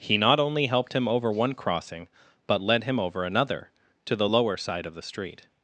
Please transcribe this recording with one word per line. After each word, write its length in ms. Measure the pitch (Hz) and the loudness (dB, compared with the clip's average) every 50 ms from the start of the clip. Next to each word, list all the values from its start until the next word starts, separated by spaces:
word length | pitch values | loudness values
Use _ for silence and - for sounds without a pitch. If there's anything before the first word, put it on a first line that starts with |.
He 160 | - - 110 | 2 2 2
not 220 | 101 104 117 143 151 | 4 6 4 4 4
only 260 | 143 147 151 151 143 | 2 0 0 0 0
helped 280 | 123 127 123 123 - - | 2 2 0 0 0 -2
him 140 | 135 123 | -2 0
over 240 | 110 117 123 120 113 | 2 0 0 0 0
one 220 | 104 104 117 131 139 | 0 0 0 -2 -2
crossing, 540 | - - - 87 82 - - 85 82 87 _ _ _ - _ _ _ _ | -4 -2 -2 -2 -2 -4 -8 -14 -14 -14 _ _ _ -20 _ _ _ _
but 120 | - 101 95 | -2 0 0
led 260 | 95 104 117 117 113 | 2 2 2 2 2
him 140 | 131 131 120 | -2 -2 0
over 240 | 95 90 87 92 90 | -2 -2 -2 -4 -4
another, 460 | 90 92 113 139 139 87 69 - - _ _ _ _ _ _ _ | 0 0 0 0 0 -4 -8 -8 -16 _ _ _ _ _ _ _
to 100 | - 123 | -4 0
the 120 | 104 104 | 0 2
lower 300 | 104 110 120 120 110 92 | 2 4 2 2 2 -2
side 300 | - - - 90 87 85 | -4 -6 -6 -6 -6 -8
of 80 | 85 80 | -8 -10
the 80 | 82 | -12
street. 440 | - - - 107 98 85 - - - _ _ _ | -14 -12 -10 -10 -10 -10 -10 -16 -20 _ _ _